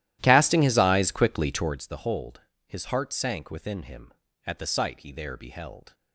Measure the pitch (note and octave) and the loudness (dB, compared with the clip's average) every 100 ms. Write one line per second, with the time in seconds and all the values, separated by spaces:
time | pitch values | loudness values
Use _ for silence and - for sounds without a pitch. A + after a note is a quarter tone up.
0 | _ _ - C3 - E3 C#3+ A2+ F#2 F#2+ | _ _ 6 6 6 4 4 4 4 4
1 | F#2 - A#2 - D2 - D#2+ C#2+ - - | 2 2 0 2 -4 -2 -4 -4 -10 -8
2 | A#2 F#2+ A#1+ - _ _ _ F#2 - B2+ | -6 -6 -8 -16 _ _ _ -12 -6 -6
3 | C#3 - B2+ F#2 - D#2+ G#2 G2 C2 B1 | -4 -6 -6 -6 -8 -10 -8 -8 -10 -16
4 | A#1 _ _ _ - F2 - - G2+ - | -18 _ _ _ -12 -8 -6 -4 -4 -6
5 | D2 C#2 D2+ B1+ B1 - D2+ G1+ - _ | -16 -12 -10 -12 -14 -14 -14 -16 -20 _
6 | _ | _